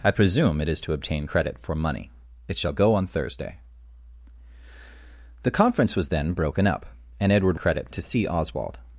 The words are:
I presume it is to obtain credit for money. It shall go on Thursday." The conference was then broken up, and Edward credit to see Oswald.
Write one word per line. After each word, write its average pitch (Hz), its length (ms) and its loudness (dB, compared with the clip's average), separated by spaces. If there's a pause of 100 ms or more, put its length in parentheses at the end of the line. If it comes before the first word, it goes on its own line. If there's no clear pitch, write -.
I 104 80 4
presume 98 500 4
it 73 80 0
is 78 120 -2
to - 120 -4
obtain 76 340 -4
credit - 340 -2
for - 160 -6
money. 78 360 -4 (360)
It - 100 -6
shall 76 160 -2
go 104 220 4
on 92 120 0
Thursday." - 500 -6 (1900)
The 127 80 2
conference 202 440 2
was 87 140 0
then 78 240 0
broken 82 340 0
up, - 180 -2 (340)
and 98 120 2
Edward 95 260 4
credit 82 360 -2
to - 80 -8
see - 260 0
Oswald. 76 520 -4 (200)